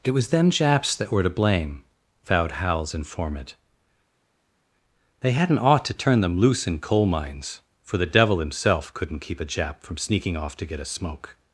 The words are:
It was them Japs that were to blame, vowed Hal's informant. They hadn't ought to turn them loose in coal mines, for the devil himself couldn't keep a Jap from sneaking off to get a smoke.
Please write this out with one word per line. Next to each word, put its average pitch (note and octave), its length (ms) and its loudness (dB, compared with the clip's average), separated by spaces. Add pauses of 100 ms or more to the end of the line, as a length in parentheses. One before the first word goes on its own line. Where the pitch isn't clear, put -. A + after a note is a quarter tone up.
It C3 80 0
was C3 180 0
them E3+ 200 4
Japs D3 460 2
that - 160 -6
were G2+ 100 2
to F2+ 80 2
blame, F2 540 0 (420)
vowed E2+ 280 2
Hal's E2 420 -4
informant. D2+ 600 -8 (1700)
They B2+ 100 2
hadn't D#3 260 2
ought C3+ 280 4
to - 100 -6
turn A#2+ 260 4
them F2+ 160 0
loose A#2 300 2
in E2 100 -2
coal G#2+ 300 2
mines, D2 540 -6 (200)
for - 160 -6
the F2 80 2
devil G#2+ 320 4
himself D#2+ 560 -2
couldn't D#2 280 -8
keep - 180 -10
a E2 60 -6
Jap D2+ 360 -6
from E2 160 -10
sneaking F#2 400 -4
off D2+ 200 -8
to - 100 -8
get D2+ 120 -8
a C#2+ 60 -10
smoke. - 500 -10 (180)